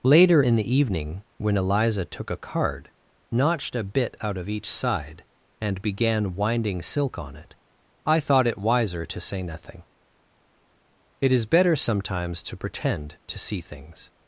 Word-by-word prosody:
Later 160 +4 +8
in 125 -4 +4
the 115 +2 0
evening, 95 - 0
when 105 -1 0
Eliza 100 +1 +1
took - - -8
a - - -3
card, - - -4 0.4
notched 145 +3 +1
a 120 - -1
bit 110 +5 -2
out 105 -3 -3
of 90 +2 -7
each 105 0 -4
side, - - -1 0.4
and 100 -3 -3
began 105 -2 0
winding 105 -3 -1
silk 140 -9 0
on 75 -3 -9
it, 75 - -19 0.5
I 155 +1 +4
thought 135 -4 +4
it 115 - 0
wiser 105 -5 0
to 80 - -7
say 95 +1 0
nothing. 85 -2 -11 1.4
It 135 -1 +3
is 120 -4 +3
better 170 +5 +5
sometimes 95 - -1
to - - -5
pretend 75 0 -4
to - - -6
see 105 - 0
things. 75 0 -15
105 Hz, 160 wpm, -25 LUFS, 90-125 Hz, 1.4 s, Later